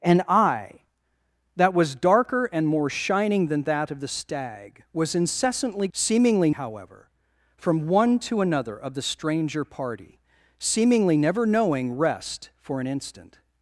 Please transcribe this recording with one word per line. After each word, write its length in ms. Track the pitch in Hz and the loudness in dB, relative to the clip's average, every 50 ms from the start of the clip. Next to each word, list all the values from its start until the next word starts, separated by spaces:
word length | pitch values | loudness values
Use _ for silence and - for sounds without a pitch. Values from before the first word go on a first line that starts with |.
An 220 | - 170 175 180 - | 4 4 4 4 4
eye, 540 | - 180 214 214 170 127 110 98 - - - _ _ _ _ _ _ _ _ _ _ _ _ _ _ _ | 2 2 2 4 2 0 -2 -8 -14 -20 -20 _ _ _ _ _ _ _ _ _ _ _ _ _ _ _
that 180 | 180 180 190 180 | 2 2 4 4
was 220 | 175 170 147 135 | 2 2 0 0
darker 500 | 123 - 175 196 233 247 - 262 247 247 | 0 4 4 6 6 4 2 -2 -2 -2
and 220 | - - 160 160 | -2 -2 0 0
more 220 | 151 156 156 147 139 | 2 2 0 0 -2
shining 580 | - - - - 190 196 214 208 202 196 180 | -4 -4 -2 0 0 0 2 2 2 2 2
than 160 | 147 151 147 139 | 0 0 -2 0
that 280 | 160 151 147 151 147 | -2 -2 -2 -2 -4
of 80 | 151 139 | -6 -10
the 80 | 139 | -8
stag, 760 | 131 - - - - 151 139 131 120 107 101 101 104 _ - _ _ - | -8 -8 -10 -10 -8 -8 -8 -8 -10 -12 -14 -18 -20 _ -20 _ _ -4
was 220 | 160 160 156 - | -2 -2 0 2
incessantly 720 | 175 175 165 - - - 254 247 - - 240 190 202 196 185 - | 0 0 0 0 0 -2 -2 0 -2 -4 -4 -2 -4 -4 -4 -2
seemingly, 580 | - - - 220 233 247 240 220 190 175 156 | -4 -2 2 4 4 4 4 4 4 4 2
however, 580 | 151 - 135 117 110 104 92 - 101 101 - _ _ _ _ _ _ _ _ _ _ | 0 0 -6 -10 -10 -14 -16 -18 -20 -20 -20 _ _ _ _ _ _ _ _ _ _
from 300 | _ - 185 160 160 151 | _ 0 0 0 0 0
one 320 | 160 180 202 226 240 240 240 | 2 2 4 4 4 2 0
to 220 | - - 233 208 | 0 -2 -2 0
another 360 | 190 180 160 139 120 117 104 | 0 0 0 -2 -2 -6 -10
of 160 | 110 123 135 131 | -10 -10 -10 -8
the 80 | 139 | -6
stranger 600 | - - - - - 156 156 165 160 147 147 156 143 | -6 -8 -8 -4 -4 -2 0 0 -2 -2 -4 -6 -8
party, 560 | _ - - 135 123 113 98 90 82 _ _ _ _ _ _ _ _ _ _ | _ -8 -8 -8 -8 -8 -10 -14 -20 _ _ _ _ _ _ _ _ _ _
seemingly 580 | - - - 220 226 247 247 226 202 180 160 | -6 -4 0 2 4 4 4 4 4 4 4
never 280 | 151 147 156 180 233 233 | 4 4 2 2 0 0
knowing 480 | 220 208 226 226 185 147 131 127 123 120 | 2 2 2 2 2 0 -2 -2 -4 -2
rest 560 | 131 160 156 117 92 - - - - - - _ _ | 0 0 0 0 -2 -8 -12 -14 -14 -16 -20 _ _
for 180 | _ - 139 131 | _ -8 -6 -6
an 80 | 127 | -4
instant. 520 | 131 139 139 - - - 98 87 - _ _ _ _ _ _ | -4 -6 -6 -8 -10 -18 -18 -20 -20 _ _ _ _ _ _